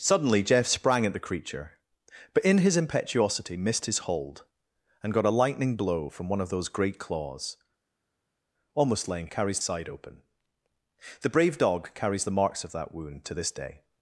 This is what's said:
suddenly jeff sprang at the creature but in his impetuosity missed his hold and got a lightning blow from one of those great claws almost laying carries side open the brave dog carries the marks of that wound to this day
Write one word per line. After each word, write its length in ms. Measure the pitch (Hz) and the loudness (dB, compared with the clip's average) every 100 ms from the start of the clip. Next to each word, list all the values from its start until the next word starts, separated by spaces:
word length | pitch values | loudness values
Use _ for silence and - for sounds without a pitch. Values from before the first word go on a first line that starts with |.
suddenly 380 | - 196 143 104 | 4 4 6 4
jeff 240 | 98 123 | 6 4
sprang 400 | 117 - 131 123 | 4 0 2 2
at 80 | 107 | 0
the 60 | - | -2
creature 540 | - 87 - - 76 _ _ _ _ - - | -6 -8 -6 -12 -12 _ _ _ _ -20 0
but 100 | - | 2
in 140 | 185 196 | 4 6
his 180 | 190 | 6
impetuosity 800 | 170 160 135 - 123 101 - - | 2 0 -2 0 2 2 0 -6
missed 300 | 87 98 113 | -2 -2 -2
his 240 | - 104 - | -2 -4 -2
hold 360 | 82 69 - - _ _ _ _ _ | -4 -4 -12 -20 _ _ _ _ _
and 100 | 107 | -2
got 140 | 107 104 | 2 2
a 100 | 113 | 4
lightning 380 | 131 135 131 | 2 2 -2
blow 340 | 113 98 85 73 | 0 0 0 -4
from 180 | - 90 | -8 -4
one 140 | 101 | -2
of 80 | 92 | -2
those 200 | 92 85 | -2 -4
great 280 | - 101 - | -2 -2 -2
claws 600 | - 82 73 65 - - _ _ _ _ _ _ _ _ _ _ _ | -6 -6 -6 -8 -10 -12 _ _ _ _ _ _ _ _ _ _ _
almost 340 | 147 139 104 - | 0 2 2 -2
laying 200 | 87 82 | -6 -6
carries 300 | - 101 95 | -2 -2 -2
side 280 | - 87 82 | -4 -6 -8
open 360 | 82 - 67 _ _ _ _ _ _ _ _ - - | -12 -16 -20 _ _ _ _ _ _ _ _ -20 -4
the 80 | 127 | 0
brave 300 | 156 170 151 | 2 2 2
dog 340 | 120 90 - | 2 2 -6
carries 300 | - 107 98 | -4 -2 -2
the 120 | - 98 | -2 2
marks 280 | 98 - | 0 0
of 80 | 87 | -10
that 240 | 85 76 80 | -10 -10 -10
wound 300 | 76 71 - | -12 -12 -10
to 100 | 82 | -6
this 160 | 82 | -6
day 300 | - 67 73 _ _ | -6 -12 -14 _ _